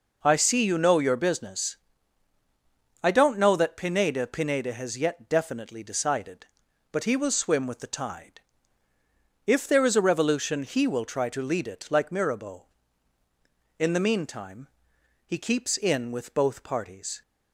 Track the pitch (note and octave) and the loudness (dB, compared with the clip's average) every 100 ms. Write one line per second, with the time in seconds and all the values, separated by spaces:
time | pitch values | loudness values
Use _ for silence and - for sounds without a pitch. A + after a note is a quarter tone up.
0 | _ _ D3 D3+ - B3 G#3+ E3+ E3+ E3+ | _ _ 2 4 2 2 0 2 4 4
1 | C3+ B2 F3 E3 G2+ F#2+ - - _ _ | 4 2 0 -2 -6 -8 -8 -10 _ _
2 | _ _ _ _ _ _ _ _ _ _ | _ _ _ _ _ _ _ _ _ _
3 | F3 G3+ D4 G3+ G3+ F3+ E3 - F3+ F#3 | 2 4 4 6 4 4 2 0 -2 0
4 | F#3 C3 B2 - D3+ C#3+ B2 A#2 B2+ A#2+ | 0 0 -4 -4 -2 -2 -4 -8 -10 -2
5 | D#3+ - A#2+ D#3+ D#3+ A#2 G#2+ A2+ G#2+ G2+ | -4 -4 0 0 0 -10 -10 -14 -8 -4
6 | D3 C3+ F#2+ F#2 - _ _ _ _ D3+ | 0 -2 -4 -18 -20 _ _ _ _ -4
7 | G#3+ B3+ C#4+ - - D3 B2+ A#2+ B2 - | 0 0 0 -2 2 0 0 -8 -10 -8
8 | B2 E2 - - _ _ _ _ _ _ | -8 -10 -18 -20 _ _ _ _ _ _
9 | _ _ _ _ - C4 - C#4 B3+ A3 | _ _ _ _ 0 0 4 4 4 4
10 | F#3 E3 D3+ D3 - D3 C3+ - C#4 C3+ | 4 4 2 2 -2 -6 -2 0 0 0
11 | A2+ C3+ B2 C3+ C3 F3 A2+ F#2+ - D3+ | -4 -4 -4 -4 -2 -4 -4 -12 0 0
12 | D3 F#3 F3 A2+ G#2 F2+ _ _ _ _ | 0 -4 -2 -4 -10 -14 _ _ _ _
13 | _ _ _ _ _ _ _ _ E3 F3 | _ _ _ _ _ _ _ _ 0 2
14 | G3+ A3 D3+ A#2 F#2+ G2 C#3 _ _ _ | 0 0 -4 -10 -12 -16 -20 _ _ _
15 | _ _ _ E3+ - B3 - - G3+ C3+ | _ _ _ -8 -2 -2 -2 -2 0 0
16 | A#2+ A#2+ - - C#3 - - C3 F#2+ F#2+ | -2 -8 -4 0 0 0 -6 -6 -6 -14
17 | - - _ _ _ | -12 -12 _ _ _